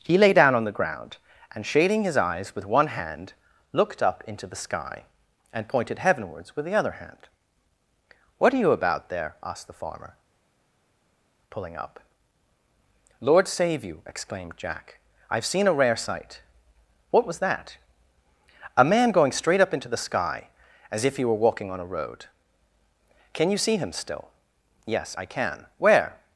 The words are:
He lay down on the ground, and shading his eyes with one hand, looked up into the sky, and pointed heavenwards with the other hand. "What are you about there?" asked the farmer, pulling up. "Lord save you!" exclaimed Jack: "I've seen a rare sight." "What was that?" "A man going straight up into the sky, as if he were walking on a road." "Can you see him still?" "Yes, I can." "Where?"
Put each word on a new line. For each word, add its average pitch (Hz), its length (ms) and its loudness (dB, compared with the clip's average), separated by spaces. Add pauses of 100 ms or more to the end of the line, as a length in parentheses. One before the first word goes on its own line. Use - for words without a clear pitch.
He 170 140 4
lay 202 160 8
down 143 220 8
on 113 80 2
the 107 80 -4
ground, 73 460 -6 (360)
and 107 120 -8
shading 190 380 2
his 170 140 0
eyes 90 380 -2
with 98 100 -8
one 123 220 2
hand, 87 460 -10 (380)
looked - 300 0
up 95 260 0
into 104 200 -12
the 92 80 -14
sky, - 480 -10 (500)
and 110 140 -8
pointed 117 320 -2
heavenwards 104 560 -2
with 147 100 -6
the 180 80 -6
other 147 200 -2
hand. - 360 -20 (1080)
"What 240 140 6
are 262 100 0
you 165 80 6
about 85 380 0
there?" 82 340 -6
asked - 240 -12
the - 120 -20
farmer, 76 380 -14 (1300)
pulling 87 260 -10
up. - 240 -12 (1200)
"Lord 165 300 4
save 165 340 -2
you!" 82 240 -12
exclaimed 92 500 -12
Jack: - 420 -12 (300)
"I've 117 160 -4
seen 202 220 0
a 185 60 4
rare 127 240 2
sight." - 440 -10 (680)
"What 240 160 4
was 170 120 -8
that?" - 400 -6 (1000)
"A 127 80 8
man 226 260 4
going 156 220 4
straight 185 280 2
up 185 120 4
into 135 160 -6
the 117 80 -4
sky, 80 520 -4 (400)
as 107 140 -4
if 135 140 0
he 131 80 -2
were 113 200 0
walking 104 240 0
on 92 120 -8
a 87 60 -10
road." 76 400 -8 (1080)
"Can 170 180 2
you 208 60 0
see 220 180 0
him 131 160 -4
still?" - 400 -10 (540)
"Yes, 110 320 -4
I 95 80 -8
can." 104 420 -6 (120)
"Where?" 170 420 2 (140)